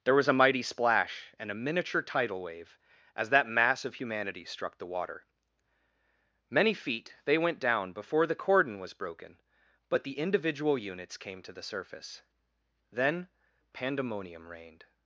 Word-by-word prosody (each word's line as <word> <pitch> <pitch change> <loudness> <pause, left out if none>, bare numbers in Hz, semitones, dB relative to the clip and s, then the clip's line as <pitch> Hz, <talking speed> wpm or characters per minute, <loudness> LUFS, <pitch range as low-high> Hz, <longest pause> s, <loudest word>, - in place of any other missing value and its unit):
There 130 - +5
was 140 0 +5
a 145 - +7
mighty 130 -1 +6
splash 120 -1 +1
and 110 -1 -7
a - - -7
miniature 150 - -1
tidal 95 - -2
wave 85 -1 -13 0.4
as 110 +1 -3
that 140 -1 +7
mass 115 +3 +4
of - - -7
humanity 105 -7 -6
struck - - -8
the - - -11
water. 90 0 -7 1.2
Many 215 +3 +5
feet 115 - -6
they 145 +2 +5
went 170 -1 0
down 110 -7 +1
before 155 - +1
the 165 0 -2
cordon 185 - +3
was 90 -2 -11
broken - - -11 0.5
but - - +1
the 135 0 -8
individual 155 -4 +1
units 90 -6 -10
came 95 -2 -12
to - - -15
the - - -15
surface. - - -10 0.7
Then 150 +8 0 0.5
pandemonium 105 -11 -6
reigned. 85 -1 -17
120 Hz, 155 wpm, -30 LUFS, 95-145 Hz, 1.2 s, a